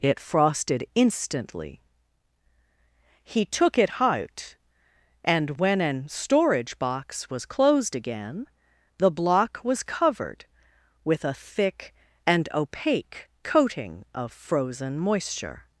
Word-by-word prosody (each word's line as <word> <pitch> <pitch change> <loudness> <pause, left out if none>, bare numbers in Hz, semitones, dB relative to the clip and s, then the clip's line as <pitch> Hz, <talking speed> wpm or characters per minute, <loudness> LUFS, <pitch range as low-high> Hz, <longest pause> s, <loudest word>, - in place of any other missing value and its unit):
It 140 0 +2
frosted 150 -4 +2
instantly 115 - 0 1.4
he 220 -2 0
took 340 - +2
it 240 - +3
out, 255 -2 0 0.7
and 155 -3 +1
when 195 +1 +3
an 145 -4 -2
storage 275 - +2
box 130 +1 -5
was 125 -2 -7
closed 270 - +3
again 120 - -7 0.5
the 190 0 +5
block 180 +7 +2
was 255 0 0
covered 320 -8 -1 0.6
with 160 +1 0
a 140 -2 -1
thick 195 +6 -4 0.3
and 170 -3 +4
opaque 150 - -3
coating 170 - +1
of 120 -2 -7
frozen 135 +2 -4
moisture. 200 +1 -3
160 Hz, 105 wpm, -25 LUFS, 135-225 Hz, 1.4 s, the